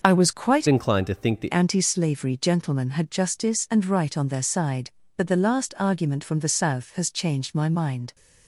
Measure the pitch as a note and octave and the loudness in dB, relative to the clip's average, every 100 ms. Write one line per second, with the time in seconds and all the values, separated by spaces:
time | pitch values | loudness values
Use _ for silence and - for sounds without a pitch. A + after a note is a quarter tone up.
0 | F#3+ F3+ F3+ - - C#4+ D#3 C3 - G2+ | 6 6 4 2 2 2 4 2 4 2
1 | F#2 F#2+ A#2 A2 - F3 F3 G3 - - | 0 -2 -2 -2 -2 0 2 2 0 0
2 | D#3+ C#3+ C3+ B2+ F3 F3 E3 C3+ B2+ C#3 | -2 -2 -4 -2 0 0 0 -2 -2 -2
3 | D#3+ - F#3 - A3+ A3 - A3 F#3 G3 | -4 -2 -2 -2 -2 -2 0 0 2 0
4 | D3+ D#3+ C#3 C3+ C3 F#3+ D3+ C3 B2+ - | 0 -2 -2 -2 -2 -2 -2 -2 -6 -16
5 | - - F3+ F3+ G3+ C4 - - G3 F#3 | -14 -6 0 2 2 0 -4 -2 -2 0
6 | D#3 C#3+ - D#3 D3+ - E3 C3 - - | 0 -2 -2 -2 -2 0 0 -2 -6 -6
7 | E3+ - E3+ C#3 C3 D3+ D#3 E3+ D#3 B2+ | -6 -2 -2 -2 -2 -2 0 0 -2 -4
8 | A#2+ _ _ _ | -8 _ _ _